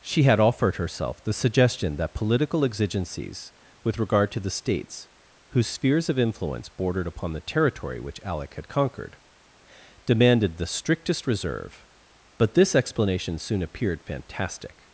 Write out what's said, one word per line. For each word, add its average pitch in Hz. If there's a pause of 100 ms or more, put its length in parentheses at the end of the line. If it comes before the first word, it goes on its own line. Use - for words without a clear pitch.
She -
had 120
offered 107
herself 80
the 107
suggestion 123
that 78
political 135
exigencies 101 (300)
with 113
regard 104
to -
the 98
states - (400)
whose 120
spheres 147
of 143
influence 90
bordered 92
upon 85
the 78
territory 82
which 67
Alec 80
had -
conquered, - (880)
demanded 113
the 87
strictest -
reserve; 71 (520)
but 113
this 190
explanation 95
soon 98
appeared 85
fantastic. -